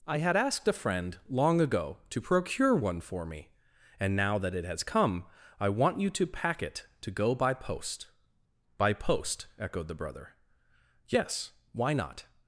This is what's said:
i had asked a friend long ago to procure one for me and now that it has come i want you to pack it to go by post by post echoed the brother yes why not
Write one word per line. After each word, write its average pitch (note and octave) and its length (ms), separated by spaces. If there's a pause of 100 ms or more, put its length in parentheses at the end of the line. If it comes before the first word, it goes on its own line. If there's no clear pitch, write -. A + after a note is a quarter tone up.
i D3+ 100
had F3 180
asked B3 320
a G3+ 60
friend F2+ 460 (100)
long D3+ 320
ago F#2 380 (100)
to A#2 120
procure F#3 540
one F#2+ 260
for F2 240
me D#2+ 260 (480)
and G2 160
now G2+ 240
that F#2 160
it F2 100
has E2+ 180
come A2 440 (320)
i G2+ 100
want A#2+ 300
you G3 100
to F#3 160
pack - 380
it - 240 (140)
to G#2+ 100
go G#2+ 240
by C3 180
post - 560 (680)
by - 160
post - 540 (120)
echoed F2+ 280
the E2 80
brother D2+ 380 (760)
yes - 460 (200)
why B2 200
not F2 320 (220)